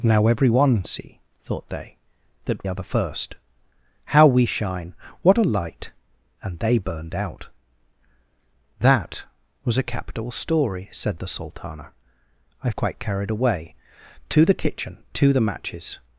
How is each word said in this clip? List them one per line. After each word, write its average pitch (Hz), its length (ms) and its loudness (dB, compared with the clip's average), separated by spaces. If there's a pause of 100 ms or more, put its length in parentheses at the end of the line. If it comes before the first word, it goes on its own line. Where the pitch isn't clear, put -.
'Now 110 220 4
everyone 120 600 4
see,' - 340 -6 (220)
thought - 260 -8
they, - 300 -10 (480)
'that 110 220 -4
are 92 100 -4
the 92 160 -8
first. 95 440 -4 (680)
How 151 200 6
we 127 200 6
shine! 92 500 -6 (260)
what 196 160 6
a 233 60 4
light!', 104 480 -2 (500)
and 87 180 -8
they 120 180 2
burned 82 360 -4
out." 92 360 -6 (1300)
"That 120 460 0 (400)
was 117 120 0
a - 140 -4
capital - 400 -6
story," 107 600 -2
said 95 260 -4
the 90 80 -6
Sultana. 80 640 -10 (720)
"I 123 140 0
quite - 240 -4
carried 101 300 -4
away 107 440 -2 (540)
to 156 160 6
the 185 100 4
kitchen, - 480 -4 (120)
to 139 180 4
the 123 120 2
Matches. - 540 -8 (200)